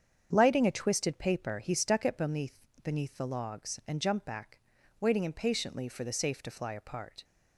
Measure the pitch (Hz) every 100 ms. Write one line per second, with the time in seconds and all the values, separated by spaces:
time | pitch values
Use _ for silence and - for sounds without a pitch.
0 | _ _ _ 202 247 277 226 - - -
1 | 175 - 190 180 - 104 - 180 - 220
2 | - - 151 151 135 - _ - - 151
3 | 139 - 131 127 113 107 - - - 151
4 | 190 208 - 107 - - _ _ _ _
5 | 220 214 170 156 226 220 - - 127 -
6 | 120 120 151 131 117 - 117 107 - 120
7 | 104 - - _ _